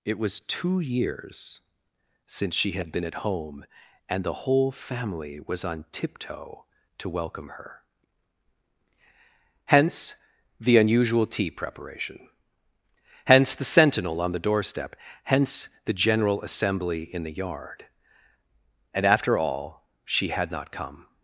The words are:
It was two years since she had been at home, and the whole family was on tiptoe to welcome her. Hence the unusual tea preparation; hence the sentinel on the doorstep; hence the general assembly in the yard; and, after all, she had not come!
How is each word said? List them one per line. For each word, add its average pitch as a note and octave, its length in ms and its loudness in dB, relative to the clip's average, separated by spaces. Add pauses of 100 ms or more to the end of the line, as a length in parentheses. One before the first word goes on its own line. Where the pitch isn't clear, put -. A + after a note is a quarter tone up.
It G#2+ 140 -4
was G#2+ 220 -2
two - 400 -2
years B2 800 -4 (640)
since F#2 300 -4
she - 160 0
had E2+ 200 -6
been F2 120 -2
at E2 200 -8
home, D#2 420 -6 (440)
and F#2 140 -2
the - 220 -6
whole C3+ 260 2
family F2 680 -8
was F2 260 -6
on D#2+ 260 -6
tiptoe - 760 -10 (340)
to G2 100 -6
welcome E2 400 -6
her. - 320 -18 (1800)
Hence - 500 4 (440)
the A#2 180 6
unusual A2+ 480 4
tea F#2+ 240 -2
preparation; - 800 -10 (960)
hence C3 300 8
the - 80 -6
sentinel G2 580 4
on F2+ 120 0
the E2+ 60 -2
doorstep; G2 560 -2 (280)
hence - 440 0 (180)
the A2 80 -2
general G#2 500 2
assembly F2+ 680 -2
in E2+ 120 -6
the D#2+ 100 -8
yard; D#2+ 520 -8 (1080)
and, G2 100 -2
after G#2+ 320 4
all, D2+ 540 -4 (160)
she - 220 -2
had E2+ 260 -2
not D2 220 -8
come! C#2+ 340 -10 (160)